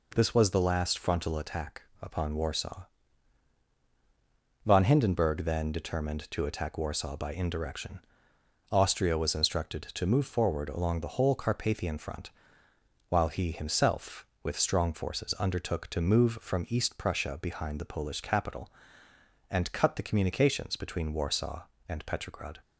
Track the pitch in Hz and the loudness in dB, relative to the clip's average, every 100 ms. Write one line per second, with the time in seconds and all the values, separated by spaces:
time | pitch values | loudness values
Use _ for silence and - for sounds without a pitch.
0 | _ - 113 120 104 95 90 90 87 - | _ 0 4 6 6 6 4 2 0 -2
1 | - 85 82 78 - 85 73 - - - | 0 0 0 -4 -4 -8 -8 -12 -20 -14
2 | - - 76 76 80 - - - - _ | -8 -4 -2 -2 -2 -2 -6 -12 -16 _
3 | _ _ _ _ _ _ _ _ _ _ | _ _ _ _ _ _ _ _ _ _
4 | _ _ _ _ _ _ 110 98 95 151 | _ _ _ _ _ _ 6 8 8 6
5 | 110 87 82 80 82 80 78 80 - 80 | 6 4 2 2 -2 0 -2 -4 -4 -4
6 | 76 76 - - 73 - 76 - 76 76 | -2 -6 -6 -4 -4 -4 -6 -4 -4 -4
7 | 73 71 76 78 90 85 73 - - - | -6 -6 -6 -2 -2 -2 -6 -8 -10 -14
8 | _ _ _ _ _ _ _ 101 95 - | _ _ _ _ _ _ _ 4 4 4
9 | 90 80 80 78 76 85 - 78 - - | 2 2 0 0 0 -2 -4 -8 -10 -2
10 | 90 127 135 - 110 76 73 85 87 85 | 2 2 2 2 2 0 -4 -2 0 0
11 | 80 - 135 131 - - 110 110 85 76 | -4 0 2 2 -2 -2 -2 -2 -2 -4
12 | - - - _ _ _ _ _ _ _ | -8 -10 -14 _ _ _ _ _ _ _
13 | _ 87 80 - 87 - 78 - 131 - | _ 2 2 0 -4 -4 -4 2 2 2
14 | - - - _ - - - 92 85 - | -8 -18 -20 _ -6 -2 0 2 2 -2
15 | 76 - - - 95 87 - 85 - 90 | -6 -6 -6 -2 0 -2 -2 -4 -2 0
16 | 85 110 120 113 - 92 - 117 - - | 4 6 4 0 -4 -4 -2 -2 -2 -2
17 | 101 85 73 71 87 - 78 76 78 - | -2 0 -4 -4 -6 -4 -6 -4 -6 -6
18 | 76 - - 104 - - - - - - | -6 -8 -2 -2 -2 -10 -14 -18 -20 -20
19 | - - _ _ _ - - - 185 - | -20 -20 _ _ _ -2 -2 2 2 2
20 | - 107 92 - 139 - - - - 87 | 0 2 2 2 2 2 -8 -8 -6 -4
21 | 78 78 71 - 69 71 - _ - 76 | -2 -2 -2 -2 -4 -10 -14 _ -8 -8
22 | - - - - 73 71 _ | -4 -6 -6 -12 -14 -14 _